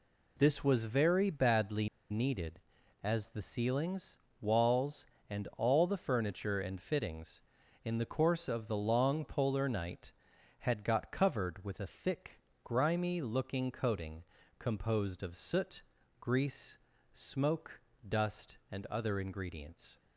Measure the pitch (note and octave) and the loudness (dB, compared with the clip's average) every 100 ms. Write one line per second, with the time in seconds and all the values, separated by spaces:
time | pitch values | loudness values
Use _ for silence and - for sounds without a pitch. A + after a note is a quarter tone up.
0 | _ _ _ - D3 - C#3 B2+ A2 B2+ | _ _ _ 4 4 4 4 4 2 2
1 | D#3+ F#3 G3+ D3+ B2 A2+ G#2 G#2+ G#2+ _ | 4 4 2 4 4 4 2 0 0 _
2 | _ G#2+ C3 A2 D#2+ D#2+ _ _ _ _ | _ 0 0 0 -4 -6 _ _ _ _
3 | G2+ A2+ G#2 G#2+ - - A#2+ C3 E3+ F#3+ | -2 0 -2 -8 -6 -2 0 0 -2 -4
4 | - - _ _ G#2 A2+ A#2 B2 C#3+ - | -8 -14 _ _ 2 4 4 4 0 -6
5 | - _ _ G2+ G2+ - A#2 C#3+ F3 F#3+ | -16 _ _ -6 -6 0 4 4 4 0
6 | - B2 G#2+ - G#2+ G2+ F#2+ F#2+ - D3 | 0 0 0 -2 -2 -2 -2 -6 -2 -2
7 | G2+ D#2+ E2 - _ _ _ _ A#2 A2+ | -2 -6 -10 -14 _ _ _ _ -4 -2
8 | A#2 - D#3+ E3+ - A#2 G#2+ G#2+ G#2 A#2+ | -2 2 2 2 -2 -4 -2 -2 2 4
9 | C3 D3+ D3 - C#3 C3+ C3+ G#2+ E2+ - | 4 2 -2 0 0 0 0 0 -2 -8
10 | - _ _ _ _ _ - A2 G#2 A2+ | -16 _ _ _ _ _ -2 -2 2 0
11 | - - F#3+ B2 F#2 E2+ G2 - G2 - | 0 0 2 2 -2 -2 -8 -6 -8 -4
12 | F3+ F3+ - - _ _ - A#2+ D3+ F3 | -4 -4 -10 -20 _ _ -2 0 2 2
13 | F3 F3 B2 B2 - C3 B2+ - B2+ G2 | 0 -2 0 -2 -2 -2 -2 0 0 0
14 | D#2+ D#2+ - _ _ _ B2 G#2+ A2+ A2 | -4 -10 -14 _ _ _ -2 -2 2 2
15 | G2+ F2+ F2+ E2+ - F3+ F#3 - - _ | 0 -4 -8 -6 -2 -2 -2 -10 -16 _
16 | _ _ - B2+ C#3+ - - - _ _ | _ _ 0 2 0 -4 -12 -14 _ _
17 | _ - - C3+ C#3+ D#3+ - - _ _ | _ -10 -6 0 0 0 -6 -20 _ _
18 | G2+ G#2+ G#2+ - - - _ G2 G2 A2+ | -2 0 2 -2 -12 -16 _ -10 -4 -2
19 | A2 G2 F#2+ F#2+ F#2 D#2+ C#2+ - - - | 0 0 -2 -4 -6 -6 -12 -12 -16 -16
20 | _ | _